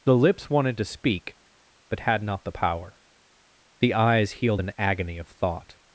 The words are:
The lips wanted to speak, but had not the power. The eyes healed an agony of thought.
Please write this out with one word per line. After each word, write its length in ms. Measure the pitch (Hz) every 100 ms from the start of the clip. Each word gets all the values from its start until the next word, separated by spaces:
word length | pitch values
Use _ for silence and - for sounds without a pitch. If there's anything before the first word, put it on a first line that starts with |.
The 120 | -
lips 340 | 127 139 202 -
wanted 280 | 143 131 110
to 80 |
speak, 520 | 101 - - 92 - - _ _ _ _ _
but 120 | 107
had 220 | - 110
not 200 | 104 98
the 80 | -
power. 520 | - 90 85 87 _ _ _ _ _ _ _ _ _
The 140 | 123
eyes 380 | 107 113 113 104
healed 300 | - 117 104
an 120 | 95 -
agony 400 | 98 92 87 85
of 100 | 80
thought. 500 | - 92 82 - - _